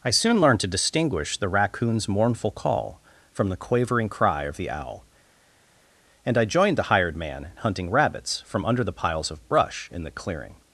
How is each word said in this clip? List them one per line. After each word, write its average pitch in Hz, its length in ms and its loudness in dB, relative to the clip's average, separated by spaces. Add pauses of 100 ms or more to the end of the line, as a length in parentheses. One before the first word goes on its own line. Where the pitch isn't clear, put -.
I 131 60 0
soon 226 320 4
learned 131 220 6
to 101 60 0
distinguish 98 680 -2
the 98 140 -2
raccoon's 104 580 0
mournful 107 440 2
call 62 500 -2 (320)
from 101 160 0
the 92 80 -2
quavering 120 500 0
cry 87 360 0
of 73 120 -6
the 85 140 -6
owl, 67 340 -8 (1200)
and 120 100 2
I 117 80 4
joined 175 320 2
the 101 80 0
hired 90 320 2
man 76 420 -10
hunting 92 300 -2
rabbits - 560 -2
from - 220 -4
under 120 180 0
the 98 80 -4
piles 80 380 -4
of - 180 -14
brush - 420 0
in 87 120 -8
the 78 80 -8
clearing. 73 460 -8 (160)